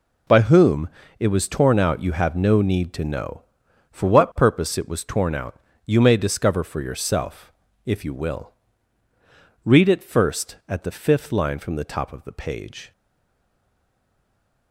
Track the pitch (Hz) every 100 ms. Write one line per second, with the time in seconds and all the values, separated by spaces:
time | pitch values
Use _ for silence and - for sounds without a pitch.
0 | _ _ _ 113 107 170 147 73 82 -
1 | - _ 110 98 - - 139 110 92 -
2 | 90 82 85 85 98 107 98 92 87 -
3 | 78 69 50 - _ _ _ _ _ -
4 | 95 120 175 - 117 - 80 - - 87
5 | - 107 90 73 62 _ _ _ - 110
6 | 123 113 98 - 107 90 82 78 64 64
7 | - 92 69 - - _ _ _ - 101
8 | 78 65 80 65 - _ _ _ _ _
9 | _ _ _ _ _ _ 110 135 190 180
10 | - - 85 - - - - 95 90 -
11 | - 147 - 107 76 71 - 78 73 -
12 | 69 67 - - - 60 50 - - _
13 | _ _ _ _ _ _ _ _ _ _
14 | _ _ _ _ _ _ _